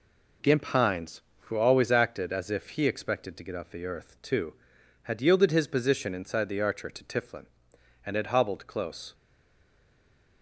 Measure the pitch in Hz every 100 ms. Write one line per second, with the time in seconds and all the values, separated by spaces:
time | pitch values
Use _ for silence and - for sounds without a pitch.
0 | _ _ _ _ 139 151 - 131 113 90
1 | 82 - _ _ - 110 117 131 113 120
2 | 117 - 90 95 90 104 - - 143 -
3 | - 98 - 82 90 90 82 87 90 85
4 | - _ - 123 80 - _ _ _ _
5 | - 107 139 185 185 160 151 131 123 135
6 | 104 92 - 113 104 101 104 98 - -
7 | - 120 - 76 - _ _ _ _ _
8 | - 101 107 123 107 90 - 110 85 -
9 | - _ _ _ _ _ _ _ _ _
10 | _ _ _ _